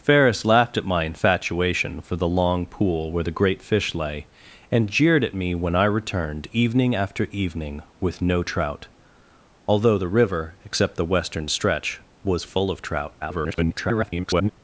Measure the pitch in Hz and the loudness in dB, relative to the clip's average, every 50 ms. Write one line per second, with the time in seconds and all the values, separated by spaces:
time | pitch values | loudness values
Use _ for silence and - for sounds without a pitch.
0 | _ - 147 147 139 123 104 - - 110 110 120 117 - - 110 - 95 90 85 | _ 6 6 6 6 4 2 2 2 4 6 6 4 2 -2 -6 -2 0 0 0
1 | 80 78 80 - - 101 92 87 - - 85 85 90 90 87 - - - 76 78 | 0 -2 -2 2 2 2 2 2 0 -4 -2 0 0 0 0 -2 -4 -4 -8 -10
2 | - - 90 82 87 85 87 90 90 90 90 90 87 - - - 104 95 85 80 | -6 -6 -2 0 0 0 2 2 2 2 2 0 -2 -6 -2 0 0 0 0 0
3 | 80 80 82 85 80 85 80 - 101 95 95 - - - 110 104 - - - 82 | -4 -4 -4 -2 -4 -4 0 0 2 0 0 -2 -2 0 0 0 0 -2 -6 -6
4 | 78 76 76 73 - - _ - - - - - - _ - 117 110 101 - - | -6 -6 -6 -10 -12 -16 _ -20 -20 -20 -20 -20 -6 _ 0 0 0 0 2 2
5 | 147 165 165 151 120 - - 95 90 90 87 87 87 87 85 90 101 104 104 110 | 4 4 4 2 2 0 -2 -4 -2 -2 -2 -2 -2 2 2 4 4 4 2 -2
6 | 101 - - 92 82 76 76 78 76 - - 117 120 117 117 131 127 123 120 95 | -4 -4 -4 -4 -4 -4 -6 -8 -10 -4 0 0 0 2 2 2 2 2 0 0
7 | 98 95 - - 107 - - 98 98 87 82 82 78 73 71 73 - - _ _ | -2 -4 -2 -4 -4 -4 -2 -4 -4 -4 -4 -6 -8 -8 -10 -12 -14 -18 _ _
8 | 95 90 82 - 92 90 90 87 85 - - 90 80 73 71 - - - _ _ | -4 -4 -2 0 0 2 2 0 0 -2 -4 -4 -4 -4 -6 -10 -16 -20 _ _
9 | _ _ _ _ _ _ _ _ _ _ _ _ _ - 104 104 107 117 107 95 | _ _ _ _ _ _ _ _ _ _ _ _ _ 0 0 2 4 2 2 2
10 | 92 87 95 117 120 95 92 82 80 80 - _ _ - - - 101 92 - - | 0 0 2 2 2 2 0 -6 -6 -8 -14 _ _ -8 0 0 0 0 0 -4
11 | 87 82 92 90 85 - - 82 78 76 - - - 101 82 73 - - - - | -2 0 0 0 0 -2 -6 -6 -6 -4 -4 -2 0 0 0 0 -4 -8 -10 -10
12 | - _ _ _ - 101 90 82 - - - 95 98 95 85 - - - 82 73 | -16 _ _ _ -2 -2 -2 -2 -4 -2 -2 0 0 0 -2 -6 -6 -6 -6 -6
13 | 73 76 - _ 78 78 85 85 78 80 - - 82 82 - - - 95 117 110 | -6 -8 -10 _ -10 -6 -4 -4 -4 -4 -2 0 0 0 -2 -2 -4 -2 -2 -2
14 | 110 - - 87 90 - 90 87 98 107 _ - | -2 -4 -4 -6 -2 0 0 2 2 0 _ -4